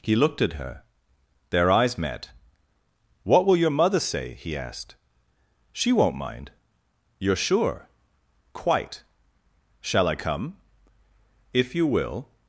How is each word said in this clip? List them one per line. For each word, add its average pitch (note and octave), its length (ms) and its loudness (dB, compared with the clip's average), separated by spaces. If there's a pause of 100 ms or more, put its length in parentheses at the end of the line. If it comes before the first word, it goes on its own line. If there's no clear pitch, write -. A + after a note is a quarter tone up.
He A2 140 2
looked D3 260 2
at F2 120 0
her. B1+ 280 -12 (680)
Their F2 180 4
eyes A#2 280 2
met. C2+ 340 -8 (920)
"What D#3 220 4
will F#3+ 120 6
your E3 180 2
mother F3 240 2
say?" B1+ 340 -6
he D2 240 -6
asked. - 380 -12 (760)
"She - 200 -2
won't F2 340 2
mind." A#1+ 280 -12 (680)
"You're F#2+ 260 0
sure?" F3+ 460 -2 (640)
"Quite!" - 500 -4 (760)
"Shall F#2+ 260 2
I D2+ 80 0
come?" E2 400 -6 (960)
"If B2+ 240 0
you E3+ 100 0
will." F#2 440 -2 (180)